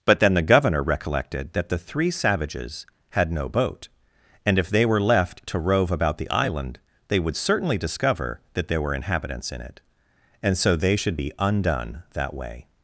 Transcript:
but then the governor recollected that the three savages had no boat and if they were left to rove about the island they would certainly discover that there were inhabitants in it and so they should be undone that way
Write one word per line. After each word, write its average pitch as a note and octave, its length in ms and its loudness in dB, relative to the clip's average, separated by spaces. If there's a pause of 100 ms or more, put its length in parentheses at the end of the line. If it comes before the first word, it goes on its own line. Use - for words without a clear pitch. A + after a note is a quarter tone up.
but G#2+ 140 6
then G2+ 140 6
the F2 80 4
governor G#2+ 400 4
recollected C#2+ 720 -4
that F2 160 -4
the F2+ 80 0
three D#3+ 340 -4
savages D2+ 760 -4 (260)
had F2 200 0
no D2 160 -2
boat - 400 -4 (580)
and G2 120 4
if F2+ 120 0
they G#2+ 160 4
were A2 160 2
left G2+ 460 2
to G2 100 -4
rove F#2 340 2
about E2 260 0
the - 120 -8
island C#2+ 500 -4 (300)
they G2+ 100 2
would D#2+ 160 -2
certainly F#3 420 0
discover D#2+ 640 -2 (140)
that F2 140 -4
there D#2+ 140 0
were D2 120 -2
inhabitants C#2+ 580 -4
in A#1+ 100 -10
it - 200 -16 (600)
and F#2+ 160 2
so F2+ 200 4
they F#2+ 180 2
should G2+ 240 -2
be C#2+ 240 -4
undone F2 640 0 (100)
that D2 200 -4
way B1 320 -10 (180)